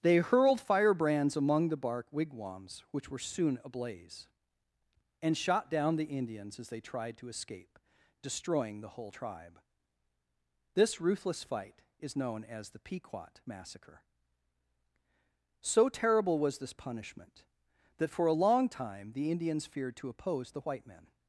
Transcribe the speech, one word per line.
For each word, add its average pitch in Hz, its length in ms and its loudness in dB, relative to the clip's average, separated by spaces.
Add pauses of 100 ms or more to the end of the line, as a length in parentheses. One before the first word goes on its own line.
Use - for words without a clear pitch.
They 170 160 8
hurled 254 420 6
firebrands 160 760 4
among 151 340 4
the 156 80 0
bark 120 340 -4
wigwams, 107 800 -8
which 143 180 -6
were 135 100 -8
soon 147 440 0
ablaze, 120 680 -10 (920)
and 160 160 2
shot 190 320 0
down 156 260 2
the 151 220 -4
Indians 110 420 -8
as 117 100 -14
they 113 120 -8
tried 117 360 -8
to 123 100 -14
escape, 101 500 -12 (460)
destroying 127 580 -2
the 110 80 -12
whole 107 220 -12
tribe. 87 500 -12 (1120)
This 214 280 4
ruthless 180 420 -2
fight 104 400 -8 (160)
is 147 160 -8
known 113 300 -2
as 110 240 -12
the - 100 -20
Pequot - 680 -10
Massacre. - 580 -16 (1600)
So 233 300 4
terrible 214 480 2
was 147 220 0
this 131 120 -10
punishment - 720 -12 (540)
that 156 120 0
for 175 160 0
a 160 80 6
long 226 360 4
time 104 420 -8
the 143 180 -2
Indians 165 360 -2
feared 131 320 -6
to 139 100 -8
oppose 127 440 -4
the 139 100 -8
white 135 240 -6
men. 85 240 -20 (180)